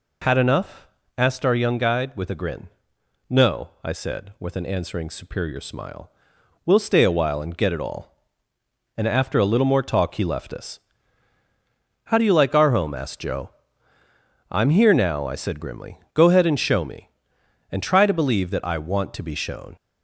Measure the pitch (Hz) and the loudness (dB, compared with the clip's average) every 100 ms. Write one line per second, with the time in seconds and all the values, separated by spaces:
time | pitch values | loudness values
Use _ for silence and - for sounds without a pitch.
0 | _ _ - 127 123 147 196 - _ _ | _ _ 0 2 4 2 -2 -14 _ _
1 | _ - 127 - 131 120 120 120 117 120 | _ -2 -2 0 0 0 0 0 0 0
2 | 135 131 90 85 87 60 - _ _ _ | -4 -6 -6 -4 -6 -6 -14 _ _ _
3 | _ _ _ 127 120 62 - _ - 80 | _ _ _ 4 4 2 -10 _ -8 -6
4 | - 55 98 - 87 90 87 95 87 90 | -6 -8 -10 -10 -8 -6 -4 -4 -4 -6
5 | 80 - - 98 82 67 - 65 50 50 | -8 -10 -8 -6 -4 -6 -12 -12 -12 -14
6 | - _ _ _ _ _ - 208 - 185 | -18 _ _ _ _ _ 2 2 4 4
7 | 107 85 78 73 78 85 101 82 60 50 | 4 4 0 -2 -6 -2 -2 0 -6 -10
8 | - _ _ _ _ _ _ _ _ - | -14 _ _ _ _ _ _ _ _ -4
9 | 107 113 127 127 101 120 135 135 131 110 | -2 0 0 0 2 2 2 0 0 0
10 | 85 - 90 67 - - - - _ _ | 0 -2 -4 -4 -8 -14 -14 -20 _ _
11 | _ _ _ _ _ _ _ _ _ _ | _ _ _ _ _ _ _ _ _ _
12 | _ 226 220 170 139 151 151 113 78 67 | _ 2 4 4 4 4 4 2 0 -4
13 | 69 - 76 67 67 _ _ _ _ _ | -8 -8 -6 -6 -8 _ _ _ _ _
14 | _ _ _ _ _ 92 123 165 226 156 | _ _ _ _ _ 0 2 4 6 4
15 | 92 76 67 67 - 78 78 57 50 - | 2 -2 -6 -6 -6 -6 -8 -10 -14 -16
16 | _ - 170 180 170 143 - 107 71 50 | _ 4 6 6 4 0 0 0 0 -10
17 | _ _ _ _ _ _ _ 95 - 190 | _ _ _ _ _ _ _ -8 0 2
18 | 202 170 143 104 90 95 87 82 78 98 | 4 2 2 0 0 -2 -2 -4 -2 -4
19 | 92 - 80 73 - 76 50 - _ _ | -4 -8 -8 -8 -8 -10 -14 -20 _ _